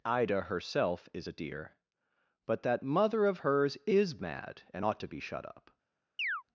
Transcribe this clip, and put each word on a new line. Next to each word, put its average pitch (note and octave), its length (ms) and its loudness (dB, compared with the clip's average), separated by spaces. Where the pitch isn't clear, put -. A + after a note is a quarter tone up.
Ida A2+ 380 2
herself F2+ 720 -2
is F2 160 -6
a E2+ 40 -8
dear, D#2 440 -10
but A2+ 160 0
that A#2+ 200 2
mother G3+ 440 2
of F#3+ 140 2
hers C#3+ 460 2
is F#3+ 340 4
mad, D#2 420 -8
and F#2+ 140 -4
ought G#2+ 160 0
to - 80 -6
be D2 120 -10
shut - 260 -8
up. - 260 -18